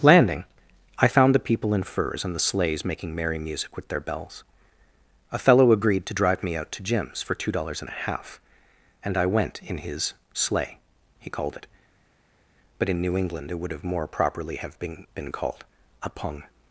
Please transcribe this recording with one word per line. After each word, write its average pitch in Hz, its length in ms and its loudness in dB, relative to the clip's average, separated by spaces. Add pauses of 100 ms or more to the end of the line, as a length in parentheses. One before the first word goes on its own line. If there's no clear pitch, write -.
Landing 139 420 6 (520)
I 123 100 6
found 131 280 6
the 131 40 6
people 110 360 2
in 95 80 2
furs 76 420 -4
and 90 80 -4
the 85 60 -4
sleighs 82 440 0
making 82 300 -4
merry 82 240 -2
music 78 380 -6
with - 140 -10
their 76 100 -2
bells. 78 440 -8 (880)
A 101 60 -4
fellow 127 340 8
agreed 101 360 2
to - 80 -6
drive 92 260 2
me 85 140 -2
out 78 160 -6
to - 120 -12
Jim's 95 380 -4
for - 140 -4
two - 160 -6
dollars 80 300 -4
and - 100 -12
a - 180 -6
half - 300 -8 (680)
and 98 100 -2
I 90 120 2
went 101 360 0
in 85 160 -6
his 76 340 -6 (200)
sleigh, - 440 -2 (420)
he - 100 -14
called - 260 -6
it, - 120 -14 (1120)
but 98 100 0
in 87 140 0
New 90 160 0
England 85 340 -4
it 87 80 -6
would 85 120 -6
have 76 120 -10
more 87 240 -4
properly 80 500 -2
have - 220 -12
been 82 340 -10
been 69 200 -8
called - 320 -6 (360)
a 82 80 -6
pung. 73 340 -8 (260)